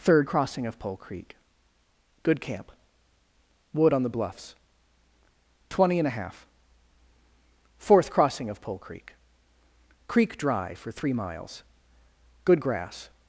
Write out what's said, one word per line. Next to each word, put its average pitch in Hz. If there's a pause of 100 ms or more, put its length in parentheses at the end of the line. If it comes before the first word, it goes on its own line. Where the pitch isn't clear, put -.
Third 156
Crossing 139
of 113
Pole 98
Creek. - (880)
Good 160
camp. 110 (1000)
Wood 156
on 135
the 127
bluffs. 113 (1120)
Twenty 180
and 156
a 123
half. 95 (1300)
Fourth 190
Crossing 135
of 104
Pole 98
Creek. - (960)
Creek -
dry 98
for -
three 135
miles. 90 (800)
Good 175
grass. 110 (200)